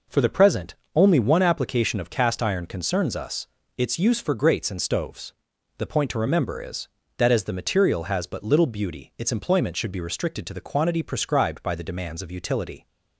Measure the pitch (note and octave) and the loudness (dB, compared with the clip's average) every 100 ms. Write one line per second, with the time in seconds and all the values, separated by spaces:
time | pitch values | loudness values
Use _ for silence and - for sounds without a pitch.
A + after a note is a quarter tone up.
0 | _ - B2 - G3 A#2 E2+ - _ D3+ | _ 0 0 6 6 6 -6 -16 _ 4
1 | G3+ D#3+ G#2+ E3+ F3+ E3+ C3 A#2+ A2+ G#2 | 6 6 6 4 4 2 0 0 0 -2
2 | E2 - A#2+ - A2 F#2 F2 F#2+ - F#3+ | -6 0 0 2 -2 -2 -4 -6 -2 0
3 | D#3+ G2 B1+ - - _ _ - B2 - | 0 -4 -8 -10 -12 _ _ -4 -4 2
4 | G#3 A#3 - A#2+ D3 G2 - F#2 - G#2 | 2 2 -2 2 2 2 -2 -6 -2 -2
5 | D2 - - _ _ _ _ - A2 D3+ | -2 -10 -18 _ _ _ _ -10 -2 -2
6 | C#3+ A#2 A2+ E3 A#2+ B1+ - - - _ | 0 -2 0 0 -2 -6 -8 -12 -14 _
7 | _ - A#2+ A#2 G2+ F#2 - F#3+ F#3+ F2+ | _ 0 2 2 0 -6 -2 2 2 2
8 | E2 F#2+ F2 F#2 G#2 D3+ D#3 G#2+ G2 D2+ | -2 -4 -4 -8 0 2 2 0 -4 -6
9 | - - - A2 - F#3 G#2+ - A2 F#2 | -16 -8 -4 -4 0 0 0 -4 -6 -6
10 | E2+ - E3+ - F2 F#2 - C#3+ E3 E3+ | -6 -4 -4 -6 -8 -10 -4 -2 0 -2
11 | D3 B2+ - C#3+ F#2+ D2+ - E2+ E2+ F2+ | -4 -6 0 0 0 -2 -6 -6 -6 -6
12 | F2 D#2+ E2+ F2+ - B2+ F2 C#2 _ _ | -6 -8 -8 -10 -4 -4 -4 -10 _ _
13 | _ | _